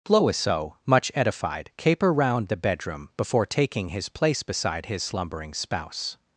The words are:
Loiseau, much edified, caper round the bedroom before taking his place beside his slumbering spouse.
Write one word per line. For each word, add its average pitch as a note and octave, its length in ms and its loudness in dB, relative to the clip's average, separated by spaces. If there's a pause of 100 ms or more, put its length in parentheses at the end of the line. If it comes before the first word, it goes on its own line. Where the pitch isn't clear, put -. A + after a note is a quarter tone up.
Loiseau, G2+ 760 2
much C3 280 4
edified, F2+ 640 -2
caper E3 360 2
round B2 340 2
the G#2+ 80 0
bedroom E2+ 640 -4
before A2+ 280 2
taking B2 440 -2
his F#2 180 -6
place - 340 -2
beside E2+ 440 -4
his F#2+ 180 -4
slumbering D#2+ 540 -6
spouse. - 640 -8 (180)